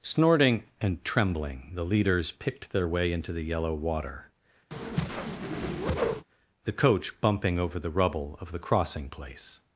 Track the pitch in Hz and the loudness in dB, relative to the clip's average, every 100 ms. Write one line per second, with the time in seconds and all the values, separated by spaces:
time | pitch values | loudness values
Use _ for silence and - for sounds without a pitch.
0 | - - 160 165 135 113 - _ 104 85 | 0 4 6 6 6 4 -4 _ 0 0
1 | - - 98 82 73 67 76 87 85 104 | 0 2 2 0 -4 -8 -10 -6 0 2
2 | 98 90 82 - - - - 98 87 87 | 4 2 0 -4 -8 -8 -4 -2 0 0
3 | 87 85 82 85 78 82 82 78 80 80 | 0 0 -4 -6 -4 -2 -2 -2 -2 -2
4 | 71 69 - _ _ _ _ - - - | -4 -12 -18 _ _ _ _ -12 -6 -4
5 | - - - - - - - - - - | -4 -8 -10 -10 -8 -8 -6 -4 -4 0
6 | - - - _ _ _ - 101 143 95 | -2 -2 -10 _ _ _ -6 2 4 4
7 | - - 110 101 95 87 87 85 80 82 | 0 2 2 4 2 2 0 -2 -2 2
8 | 90 80 73 - 82 85 - 107 85 78 | 2 2 -6 -10 -10 -10 2 2 2 -4
9 | 71 - 76 - - - _ | -8 -10 -12 -12 -14 -16 _